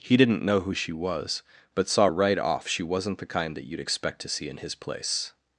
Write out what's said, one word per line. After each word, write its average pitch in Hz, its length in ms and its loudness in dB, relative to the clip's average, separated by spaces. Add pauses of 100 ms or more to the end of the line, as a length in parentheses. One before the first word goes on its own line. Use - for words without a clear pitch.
He 123 160 6
didn't 120 260 6
know 101 180 4
who 95 120 -4
she - 180 -4
was 82 520 -6 (320)
but 92 120 0
saw 107 180 6
right 95 320 4
off - 300 -2
she - 160 -4
wasn't 92 360 -4
the - 60 -10
kind 82 300 -4
that 67 100 -10
you'd 73 140 -8
expect - 420 -6
to 71 80 -12
see 73 200 -6
in 67 80 -12
his 71 180 -10
place. - 580 -8 (240)